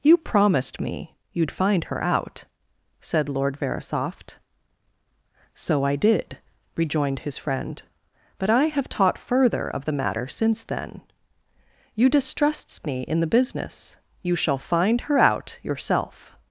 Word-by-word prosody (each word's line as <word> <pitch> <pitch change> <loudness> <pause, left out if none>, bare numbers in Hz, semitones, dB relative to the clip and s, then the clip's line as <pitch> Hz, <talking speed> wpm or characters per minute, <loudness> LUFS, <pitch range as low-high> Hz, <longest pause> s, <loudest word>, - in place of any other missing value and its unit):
'You 320 +4 +8
promised 205 - +2
me - - -6 0.2
you'd 165 -4 0
find 190 -2 +1
her - - -5
out,' - - -2 0.5
said 150 -2 -1
Lord 140 0 -1
Verisopht. - - -4 1.2
'So 145 -3 +1
I 140 0 +1
did,' 210 +6 +1 0.4
rejoined 145 -4 0
his 145 -2 -3
friend; 135 -3 -4 0.6
'but 190 - -1
I 245 +6 +5
have 290 -4 -2
taught 190 -2 +2
further 250 -1 +1
of 140 - -6
the 155 - -1
matter 125 -4 -2
since 225 - 0
then. - - -7 0.9
You 245 +4 +5
distrusts 295 +2 +2
me 130 -4 -3
in 160 +5 -1
the 165 - +1
business 250 +9 -1 0.2
you 175 -1 0
shall 140 -5 +1
find 180 - +1
her 290 -1 +1
out - - +3
yourself. - - -3
175 Hz, 140 wpm, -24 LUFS, 140-240 Hz, 1.2 s, You